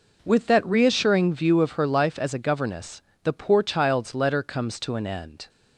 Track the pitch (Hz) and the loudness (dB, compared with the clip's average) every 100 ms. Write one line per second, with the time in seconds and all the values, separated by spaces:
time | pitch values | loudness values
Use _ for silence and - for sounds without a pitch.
0 | _ _ - 226 - 226 - 214 247 233 | _ _ 0 0 4 2 2 2 4 4
1 | 220 196 180 151 165 170 156 - 147 139 | 2 2 2 0 2 4 2 0 0 2
2 | 151 - 139 131 147 143 123 85 - - | 0 -2 -6 -4 -4 -2 -4 -6 -12 -20
3 | _ _ 160 - - 202 202 165 143 131 | _ _ -6 -6 2 2 2 0 2 0
4 | 113 131 135 143 139 135 120 - - 117 | -2 -2 0 -2 -4 -6 -6 -6 -6 -6
5 | 101 95 80 76 - _ _ | -4 -6 -10 -18 -20 _ _